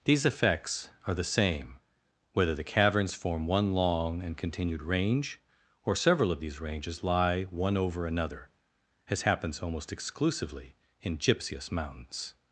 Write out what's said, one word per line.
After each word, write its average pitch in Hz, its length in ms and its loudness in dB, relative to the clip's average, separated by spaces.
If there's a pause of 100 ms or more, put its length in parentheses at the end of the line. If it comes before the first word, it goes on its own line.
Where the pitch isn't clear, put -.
These 143 220 4
effects - 640 2 (160)
are 95 80 0
the 85 180 -2
same, 85 460 0 (560)
whether 85 220 2
the 76 80 -6
caverns 101 500 4
form 82 320 -2
one 95 280 2
long 87 500 2
and 85 120 -6
continued 85 460 -4
range, 98 580 0 (460)
or 101 100 2
several 139 380 4
of 76 80 -2
these 76 220 -8
ranges 78 420 -6
lie 90 400 2
one 95 340 0
over 87 300 0
another, 82 420 -4 (640)
as 95 120 -2
happens 85 380 0
almost 80 320 -6
exclusively 71 840 -6 (260)
in 82 160 -4
gypseous - 540 -2
mountains. 69 640 -8 (180)